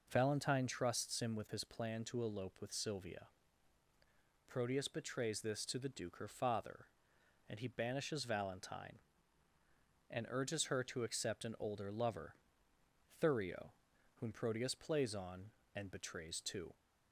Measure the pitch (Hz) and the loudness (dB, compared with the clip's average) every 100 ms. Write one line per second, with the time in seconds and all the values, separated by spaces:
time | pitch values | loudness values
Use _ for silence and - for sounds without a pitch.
0 | _ 123 135 143 - 135 127 - 123 - | _ 6 6 4 4 4 4 2 2 2
1 | - - 117 110 104 107 - - 113 113 | -2 0 0 0 -2 -4 -6 -2 -2 0
2 | 113 123 113 101 92 - 104 - 110 98 | 0 0 0 0 -4 -6 -6 -2 0 -2
3 | 92 - - _ _ _ _ _ _ _ | -4 -10 -14 _ _ _ _ _ _ _
4 | - _ _ _ - 131 120 135 135 160 | -20 _ _ _ -6 -2 2 2 0 -4
5 | - - 117 104 110 104 - 127 135 - | -4 2 2 2 0 -2 -2 -2 -4 -4
6 | 87 - 107 - 127 110 - - - _ | -8 -6 -10 0 2 2 0 -14 -18 _
7 | _ _ - _ - 104 120 - 117 135 | _ _ -20 _ -10 -6 -4 -2 0 0
8 | - 151 117 104 98 92 - 95 98 - | -2 -4 2 2 2 -4 -8 -8 -10 -14
9 | _ _ _ _ _ _ _ _ _ _ | _ _ _ _ _ _ _ _ _ _
10 | _ 123 117 127 135 160 - 135 123 131 | _ -4 0 0 0 0 2 2 2 0
11 | 113 - 117 107 117 - 110 104 101 107 | 0 0 0 0 -4 -2 -2 -2 -4 2
12 | 117 101 71 - _ _ _ _ _ _ | 0 0 -8 -14 _ _ _ _ _ _
13 | _ - 165 123 90 - - - _ _ | _ 2 4 6 2 -4 -10 -16 _ _
14 | _ - 117 - 117 110 127 - - 151 | _ -6 -6 0 0 2 0 -2 0 4
15 | 123 101 92 92 107 _ _ 101 98 98 | 4 0 -6 -8 -12 _ _ -6 -6 -6
16 | - 95 80 - - 104 82 - _ _ | -6 -6 -6 -6 -4 -4 -6 -12 _ _
17 | _ | _